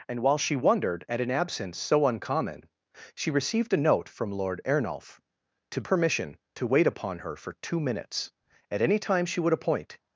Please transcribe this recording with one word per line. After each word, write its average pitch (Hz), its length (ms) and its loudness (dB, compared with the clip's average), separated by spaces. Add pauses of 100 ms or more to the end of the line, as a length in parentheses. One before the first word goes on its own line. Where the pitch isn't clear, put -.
And 120 160 -4
while 143 160 4
she - 160 0
wondered 127 520 2
at 120 140 -2
an 123 80 0
absence 127 480 -4
so 151 300 2
uncommon, 117 600 -4 (460)
she - 160 -4
received 151 420 0
a 156 120 2
note 120 260 4
from 104 220 -6
Lord 95 340 -2
Ernolf, 110 560 -2 (480)
to - 120 -4
permission 165 560 0 (180)
to 123 120 -2
wait 147 200 4
upon 95 320 -4
her 80 180 -8
for - 240 -10
two 170 180 -4
minutes, - 540 -4 (360)
at 104 120 -2
any 190 180 2
time 180 240 0
she 175 160 -2
would 160 140 4
appoint. 135 440 -2 (180)